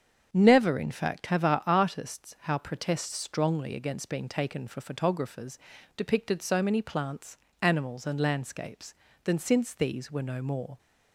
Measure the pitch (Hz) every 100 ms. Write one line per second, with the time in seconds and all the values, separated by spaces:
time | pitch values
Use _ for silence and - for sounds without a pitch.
0 | _ _ _ 185 208 254 208 131 147 -
1 | 160 - - 180 165 151 - 180 196 -
2 | - - - - - 143 - 147 - 160
3 | - - - - 156 160 135 135 139 135
4 | - 139 131 - 143 151 123 - - 123
5 | 170 180 127 - 123 - - - - -
6 | 208 226 - 185 - 185 196 220 214 160
7 | 139 143 - - _ _ 180 160 131 123
8 | 147 143 147 143 127 - - - - _
9 | _ _ - 170 - 247 233 - 135 127
10 | 127 147 131 127 131 135 123 131 _ _
11 | _